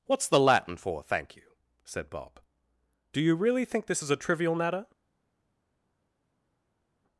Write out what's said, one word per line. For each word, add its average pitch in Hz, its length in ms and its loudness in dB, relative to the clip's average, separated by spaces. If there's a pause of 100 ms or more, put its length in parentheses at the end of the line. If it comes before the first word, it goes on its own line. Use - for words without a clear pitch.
"What's - 220 -2
the 151 120 6
Latin 120 380 4
for 80 260 -6
'Thank 80 320 -6
you'?" - 180 -20 (320)
said 82 240 -10
Bob. 69 300 -14 (720)
"Do 139 80 -2
you 165 140 4
really 240 300 0
think 220 200 -4
this - 180 -4
is 143 80 -10
a 143 60 2
trivial 165 400 -2
matter?" 175 300 -4 (2250)